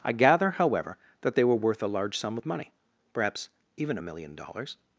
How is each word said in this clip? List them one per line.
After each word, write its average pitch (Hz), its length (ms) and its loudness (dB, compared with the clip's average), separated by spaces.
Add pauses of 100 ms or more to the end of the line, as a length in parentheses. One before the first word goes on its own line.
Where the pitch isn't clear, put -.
I 127 80 -2
gather, 151 400 6
however, 113 460 0 (240)
that - 140 -2
they 131 80 6
were 120 120 6
worth 107 280 0
a 107 40 -2
large 101 300 -4
sum 110 200 -6
of 117 100 -8
money 165 280 -8 (400)
perhaps, - 360 -2 (280)
even 147 200 -4
a 78 60 -8
million 80 340 -10
dollars?" 87 420 -12 (220)